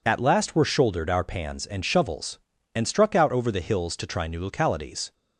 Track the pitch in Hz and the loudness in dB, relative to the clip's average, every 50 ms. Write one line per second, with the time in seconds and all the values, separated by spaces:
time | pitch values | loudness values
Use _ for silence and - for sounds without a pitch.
0 | _ 113 110 101 117 139 170 214 202 - - 165 143 - - - 135 113 90 87 | _ 2 0 2 4 4 4 2 0 0 2 2 2 2 4 2 2 2 2 -2
1 | 80 82 90 90 87 - - 95 80 73 71 71 - - 101 98 95 - - 180 | -2 0 0 0 0 -2 -6 -6 -6 -6 -8 -10 -10 -8 -6 -6 -4 0 2 2
2 | 151 101 76 - - - - _ _ _ _ _ _ _ _ 113 113 - - - | 2 0 -4 -8 -8 -12 -12 _ _ _ _ _ _ _ _ -4 -4 -2 4 2
3 | 214 208 - 185 156 131 120 127 117 120 101 92 80 - 110 92 85 85 - - | 2 4 6 4 4 4 2 0 0 0 -2 -2 0 0 0 0 0 -4 -6 -8
4 | - - - 98 82 80 82 82 90 98 - - 160 147 98 76 76 64 - - | -8 -6 -4 -4 -4 -4 -4 -6 -6 -6 -2 0 0 0 0 -2 -6 -10 -10 -10
5 | - - _ _ _ _ _ | -10 -10 _ _ _ _ _